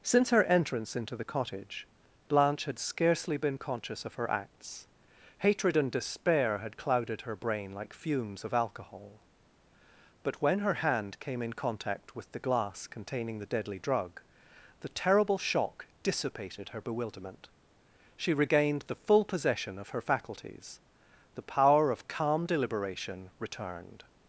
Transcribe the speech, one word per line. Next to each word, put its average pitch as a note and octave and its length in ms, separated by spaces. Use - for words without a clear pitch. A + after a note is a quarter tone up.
Since B3 280
her A3 140
entrance C#3 500
into A#2+ 200
the A2+ 100
cottage - 640
Blanche C#3+ 380
had C#3 140
scarcely E3 580
been C3+ 220
conscious - 460
of C3+ 100
her A#2 160
acts. - 560
Hatred G3 360
and C#3 160
despair B2 680
had G#2+ 180
clouded A#2+ 460
her A2 140
brain G#2 380
like G2+ 180
fumes A#2 540
of G#2+ 80
alcohol. G#2 680
But - 200
when E3 180
her G3+ 160
hand A2+ 440
came B2+ 220
in A#2 120
contact - 600
with - 160
the - 80
glass A2+ 460
containing A2+ 540
the G2+ 80
deadly G#2 320
drug, G2 420
the - 80
terrible G3 500
shock - 480
dissipated G#2+ 680
her A2 120
bewilderment; A2 680
she - 180
regained D3 500
the B2+ 120
full G#3+ 300
possession C3 540
of G2+ 100
her A#2+ 120
faculties; - 800
the - 80
power C#3+ 500
of - 160
calm D#3 380
deliberation G2 920
returned. F#2 680